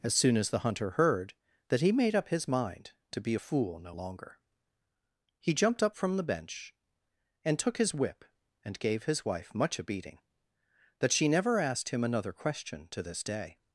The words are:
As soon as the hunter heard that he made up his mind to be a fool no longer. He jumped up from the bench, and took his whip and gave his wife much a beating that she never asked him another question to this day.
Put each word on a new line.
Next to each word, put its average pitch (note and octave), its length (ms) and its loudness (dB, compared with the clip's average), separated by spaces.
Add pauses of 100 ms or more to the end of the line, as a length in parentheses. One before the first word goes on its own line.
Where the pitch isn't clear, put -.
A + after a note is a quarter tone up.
As A#2+ 100 0
soon A#2+ 240 6
as G#2+ 120 2
the G#2+ 100 0
hunter G#2 320 0
heard A2 420 2 (360)
that B2 120 4
he F3+ 100 4
made A3+ 240 4
up G3 140 2
his E3 180 -2
mind B2 440 -2 (200)
to - 100 -6
be A2+ 140 -2
a A2 40 2
fool G2 420 -2
no F2 140 -14
longer. F#2 480 -10 (1000)
He E3 140 0
jumped A3+ 280 2
up G#3+ 140 0
from F#3+ 200 0
the F#3 80 -2
bench, E2 500 -6 (680)
and D3+ 140 2
took - 200 -2
his A3 160 2
whip C3 300 -2 (400)
and G#2 160 -8
gave A2 240 0
his D#3 200 -2
wife F2+ 300 -4
much C3 240 0
a - 60 -8
beating F#2 340 -8 (800)
that C3 140 2
she D#3 160 4
never G3 320 4
asked C3+ 300 -2
him A#2+ 120 0
another A#2 300 0
question E2 560 -6
to - 140 -8
this E2 200 -8
day. G2+ 360 -8 (160)